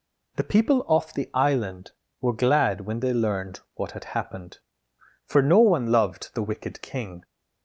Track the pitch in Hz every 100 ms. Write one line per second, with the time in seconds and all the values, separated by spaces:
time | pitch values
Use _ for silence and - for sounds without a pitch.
0 | _ _ _ - - 202 226 262 - 160
1 | - - - 127 143 135 101 92 92 _
2 | _ _ 123 110 127 147 120 95 98 113
3 | 127 120 110 98 95 92 _ - 98 -
4 | - 117 - 98 87 - _ _ _ _
5 | _ _ _ 147 135 190 226 160 117 117
6 | 101 95 - - 104 107 104 - - -
7 | 98 87 _ _ _ _